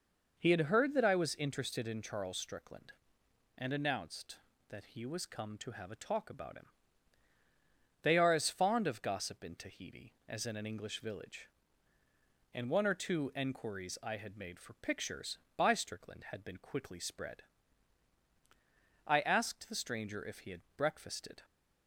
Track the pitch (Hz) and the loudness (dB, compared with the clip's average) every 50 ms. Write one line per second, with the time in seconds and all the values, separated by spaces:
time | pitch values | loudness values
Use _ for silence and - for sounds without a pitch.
0 | _ _ _ _ _ _ _ _ - 170 175 170 156 143 202 226 277 285 285 277 | _ _ _ _ _ _ _ _ 6 6 6 6 6 6 6 6 6 6 4 6
1 | 233 202 190 185 170 151 - - 147 143 135 - 127 - - 131 113 113 110 110 | 6 6 6 6 4 2 0 0 -2 0 0 -2 -4 -2 -2 -2 -2 0 -2 -4
2 | 104 - - 104 95 92 90 - - - 101 85 _ - - - - - - _ | -4 -4 -2 -2 -2 -2 -4 -6 -6 -6 -8 -10 _ -12 -16 -16 -16 -20 -20 _
3 | _ _ _ _ _ _ _ _ _ _ _ - 131 127 139 143 147 147 135 110 | _ _ _ _ _ _ _ _ _ _ _ -6 -4 -2 -2 0 2 0 0 0
4 | 85 80 - - - - - - _ _ _ _ _ _ 107 104 - - - 113 | -4 -8 -12 -12 -12 -14 -18 -20 _ _ _ _ _ _ -12 -12 -12 -12 -10 -8
5 | 113 127 156 180 - _ - - 110 107 104 101 - 127 110 107 92 92 113 _ | -6 -6 -6 -6 -8 _ -8 -8 -8 -8 -8 -8 -10 -10 -8 -8 -10 -10 -12 _
6 | - - 202 220 - - - - 78 62 - - - - _ _ _ _ _ _ | -4 -2 -2 -2 -2 -6 -12 -10 -10 -10 -12 -14 -18 -20 _ _ _ _ _ _
7 | _ _ _ _ _ _ _ _ _ _ _ _ _ _ _ _ _ _ _ _ | _ _ _ _ _ _ _ _ _ _ _ _ _ _ _ _ _ _ _ _
8 | - 147 165 175 170 170 165 151 - - - - 185 196 226 240 208 156 117 - | 4 6 8 8 8 8 6 6 4 0 4 4 4 4 6 4 2 0 -2 0
9 | - 117 98 92 - - 101 _ 98 85 82 - - 95 - - 92 - - - | -2 -2 -2 0 -2 -6 -6 _ -10 -10 -10 -10 -12 -14 -12 -12 -14 -14 -12 -14
10 | - 123 _ _ _ - 117 110 - 120 107 107 107 110 110 104 104 107 - - | -16 -18 _ _ _ -8 -6 -4 -4 -2 -2 -2 -4 -4 -4 -4 -4 -6 -6 -6
11 | - 113 104 87 - - - - - - _ _ _ _ _ _ _ _ _ _ | -4 -6 -6 -6 -8 -12 -12 -16 -16 -18 _ _ _ _ _ _ _ _ _ _
12 | _ _ _ _ _ _ _ _ _ _ - 123 120 120 151 196 208 208 185 185 | _ _ _ _ _ _ _ _ _ _ -8 -6 -2 2 2 4 4 4 2 0
13 | - - 180 160 143 127 - 139 135 135 127 - - 113 101 95 92 90 - - | 0 0 0 0 0 -2 -2 -2 -2 -2 -2 -4 -6 -6 -6 -6 -6 -6 -8 -6
14 | - 117 110 104 101 104 98 104 98 87 87 - - - - _ - - 294 - | -4 -4 -4 -4 -6 -10 -10 -8 -8 -8 -8 -12 -16 -18 -16 _ -4 -4 -2 -2
15 | - - 80 69 - - - _ _ _ _ - 170 208 233 - - - - - | -2 -6 -6 -6 -6 -8 -10 _ _ _ _ 4 4 4 4 4 0 -6 -8 -12
16 | - - - - - - - 101 - - 92 - - - - 139 - - 92 87 | -12 -16 -14 -14 -10 -10 -10 -8 -8 -10 -10 -10 -10 -4 -4 -4 -4 -4 -10 -8
17 | - - - - 85 58 60 - - _ _ _ _ _ _ _ _ _ _ _ | -8 -8 -6 -6 -8 -8 -8 -12 -18 _ _ _ _ _ _ _ _ _ _ _
18 | _ _ _ _ _ _ _ _ _ _ - _ _ _ _ _ _ _ _ _ | _ _ _ _ _ _ _ _ _ _ -20 _ _ _ _ _ _ _ _ _
19 | _ - 147 147 - 156 185 220 233 - - _ - - 226 - - - 120 110 | _ 4 4 6 6 6 4 4 4 2 -6 _ -10 -6 -6 -6 -2 -2 -2 -2
20 | 107 101 104 101 - 104 104 - - 98 92 85 - _ _ - 139 156 - - | -2 -4 -6 -6 -6 -6 -10 -10 -10 -10 -10 -10 -12 _ _ 0 0 0 0 -2
21 | - 104 - - - - - - - _ _ _ _ _ _ _ _ | -10 -8 -8 -8 -8 -12 -16 -18 -20 _ _ _ _ _ _ _ _